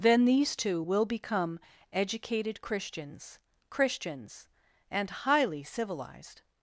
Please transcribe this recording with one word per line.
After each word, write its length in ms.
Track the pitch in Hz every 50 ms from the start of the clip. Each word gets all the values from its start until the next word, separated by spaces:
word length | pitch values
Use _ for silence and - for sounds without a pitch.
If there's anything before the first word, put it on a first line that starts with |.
Then 240 | 185 233 233 240 247
these 300 | 247 254 269 285 - -
two 260 | - - 214 180 165
will 240 | 160 170 190 208 220
become 560 | 208 233 214 - - 226 190 175 165 165 170 _ _ _ _ _ _
educated 680 | - 185 202 190 - 226 - - 240 220 214 220 214 -
Christians 800 | - - 220 196 - - - - 147 143 - 107 - - - _ _ _ _ _ _ _
Christians 760 | - - 269 254 - - - 175 147 131 110 - - - - _ _ _ _ _ _ _ _ _
and 180 | - 196 202 190
highly 540 | 180 - - 262 285 302 277 196 156 147 139
civilized. 800 | - - - 226 202 185 143 127 - - 131 - - - - _ _ _ _